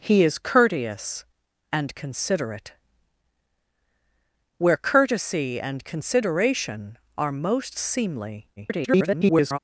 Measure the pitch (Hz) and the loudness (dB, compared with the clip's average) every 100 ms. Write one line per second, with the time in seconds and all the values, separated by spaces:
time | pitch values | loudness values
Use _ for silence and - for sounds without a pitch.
0 | - 208 160 - - 254 233 160 117 101 | 4 4 4 2 2 4 6 2 -6 -8
1 | - - - _ _ _ _ 156 143 - | -10 -12 -16 _ _ _ _ -4 -4 -8
2 | 143 123 - 185 117 101 - _ _ _ | -12 -8 -4 -2 -4 -8 -14 _ _ _
3 | _ _ _ _ _ _ _ _ _ _ | _ _ _ _ _ _ _ _ _ _
4 | _ _ _ _ _ _ 175 160 - 277 | _ _ _ _ _ _ 2 2 4 4
5 | 269 220 - 175 131 120 135 135 - 160 | 4 0 -2 -4 -2 -4 -6 -8 -8 -8
6 | - 247 214 160 233 262 - 107 104 113 | 0 0 0 0 0 -2 -6 -10 -12 -16
7 | _ - 147 139 175 254 - - - - | _ -6 -4 -2 -2 -2 -4 -10 -6 -2
8 | 214 135 104 107 - - 104 175 131 185 | -2 -4 -8 -10 -16 -14 -6 -4 2 2
9 | 175 165 190 160 143 143 | 4 2 4 4 2 0